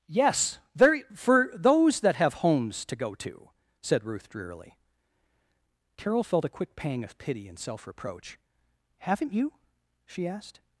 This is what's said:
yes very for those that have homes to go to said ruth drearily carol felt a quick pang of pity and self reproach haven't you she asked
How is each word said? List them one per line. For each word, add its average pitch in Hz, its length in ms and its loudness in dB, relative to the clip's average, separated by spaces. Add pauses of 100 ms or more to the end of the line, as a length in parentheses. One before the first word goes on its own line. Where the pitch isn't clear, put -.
yes 175 520 0 (160)
very 294 280 6 (100)
for 254 400 4
those 285 460 4
that 185 160 4
have 151 200 2
homes 131 500 0
to - 100 -8
go 113 200 -8
to - 360 -14 (300)
said 120 220 0
ruth 107 260 -10
drearily 87 480 -14 (1200)
carol 226 260 -2
felt 170 220 0
a 139 40 -6
quick - 260 -8
pang 131 280 -6
of - 140 -14
pity 110 300 -8
and 87 120 -18
self 113 260 -12
reproach - 540 -14 (600)
haven't 190 340 -4
you 247 200 -2 (520)
she 175 220 -8
asked 196 340 -14 (200)